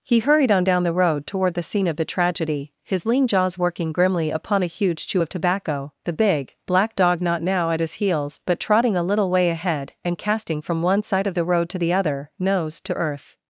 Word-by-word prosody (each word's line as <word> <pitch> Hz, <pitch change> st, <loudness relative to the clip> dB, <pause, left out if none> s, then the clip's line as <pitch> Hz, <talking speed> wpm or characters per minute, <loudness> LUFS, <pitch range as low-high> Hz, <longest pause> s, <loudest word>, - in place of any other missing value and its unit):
He 235 Hz, -2 st, +3 dB
hurried 280 Hz, 0 st, +4 dB
on 190 Hz, -3 st, +4 dB
down 180 Hz, -1 st, +2 dB
the 170 Hz, -1 st, 0 dB
road 165 Hz, -5 st, +1 dB
toward 190 Hz, -2 st, 0 dB
the 175 Hz, 0 st, -3 dB
scene 195 Hz, +2 st, -1 dB
of 160 Hz, -3 st, -2 dB
the 160 Hz, -, -1 dB
tragedy, 160 Hz, -5 st, -1 dB
his 185 Hz, -3 st, -3 dB
lean 255 Hz, +4 st, +3 dB
jaws 185 Hz, -4 st, +1 dB
working 175 Hz, -2 st, -1 dB
grimly 175 Hz, -2 st, +1 dB
upon 195 Hz, +5 st, 0 dB
a 170 Hz, -2 st, -5 dB
huge 185 Hz, -6 st, 0 dB
chew 185 Hz, -, +1 dB
of 165 Hz, -2 st, 0 dB
tobacco, 165 Hz, -6 st, -2 dB
the 175 Hz, -, -2 dB
big, 155 Hz, -, 0 dB
black 190 Hz, +5 st, +2 dB
dog 180 Hz, -2 st, +3 dB
not 170 Hz, -2 st, 0 dB
now 175 Hz, -2 st, 0 dB
at 165 Hz, -, -1 dB
his 165 Hz, 0 st, -1 dB
heels 155 Hz, -8 st, -2 dB
but 180 Hz, -2 st, 0 dB
trotting 220 Hz, -1 st, +3 dB
a 175 Hz, -, +1 dB
little 200 Hz, +1 st, +1 dB
way 180 Hz, -1 st, +3 dB
ahead 165 Hz, -4 st, -3 dB
and 175 Hz, -1 st, -2 dB
casting 210 Hz, -8 st, -2 dB
from 165 Hz, +1 st, -3 dB
one 190 Hz, +4 st, +2 dB
side 195 Hz, -1 st, -1 dB
of 195 Hz, -, -1 dB
the 170 Hz, -2 st, 0 dB
road 170 Hz, -1 st, +1 dB
to 185 Hz, -, -2 dB
the 170 Hz, -1 st, 0 dB
other, 150 Hz, -7 st, -1 dB
nose 185 Hz, -4 st, -1 dB
to -, -, -2 dB
earth. 150 Hz, -4 st, -5 dB
180 Hz, 230 wpm, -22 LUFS, 165-190 Hz, -, hurried